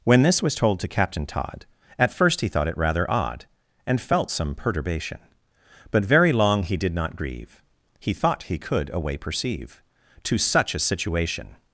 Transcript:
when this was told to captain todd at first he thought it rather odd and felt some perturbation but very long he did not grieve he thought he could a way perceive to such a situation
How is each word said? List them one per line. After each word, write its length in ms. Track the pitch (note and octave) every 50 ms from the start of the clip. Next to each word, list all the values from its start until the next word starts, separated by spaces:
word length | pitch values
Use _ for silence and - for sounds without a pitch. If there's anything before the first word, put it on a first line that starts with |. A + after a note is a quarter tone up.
| _
when 200 | A#2+ B2 B2+ C3
this 180 | E3 F3+ -
was 140 | G#3+ D3+ -
told 260 | - A#2+ A2 G2+ F2
to 80 | -
captain 380 | E2+ - - G2 - - D#2 D2
todd 400 | - - - - - - - - _ _ _ _ _ -
at 160 | - B2 - -
first 260 | - F#3 F3 D#3+ -
he 80 | -
thought 220 | G2 - D#2 D2 E2
it 80 | -
rather 320 | D#2 D#2+ D#2+ D#2+ E2+ F2 -
odd 360 | A2+ A#2+ D#2 A1+ A#1+ - - _ _ _ _ _ _ _ _
and 140 | - B2+ A#2+
felt 320 | - - - F3+ - -
some 260 | - - E2 D2 C#2
perturbation 640 | - - A#2 F#2 E2 C#2 F2+ E2 D#2+ - - - - _ _ _ _ _ _ _ _ _ _ - - - -
but 140 | - G#2+ G2
very 280 | F#2+ C#3 D#3+ F3 E3+
long 300 | C3+ A2+ G#2 G#2 G#2 G#2
he 140 | F#2 E2 G2
did 180 | E2 G2 F2+ E2+
not 220 | E2+ E2 - -
grieve 480 | - D#2+ C2+ B1 A#1+ A1+ - - _ _ _ _ _ _ _ _ _
he 120 | - -
thought 380 | - - - E3 D3+ - - -
he 80 | F#2 D#2+
could 320 | - - C#3+ G2 C#2+ -
a 60 | - F2
way 180 | D2+ D2+ C#2+
perceive 640 | D2 - E2+ D#2+ - - B2+ G#2+ C#2 - - - _ _ _ _ _ _ _ _ - _
to 120 | - B2
such 380 | G#2+ - - - - B2+ - -
a 60 | E2
situation 760 | - - G2 E2+ - - E2 E2+ E2 D#2+ - - G#1+ G1+ - _ _ _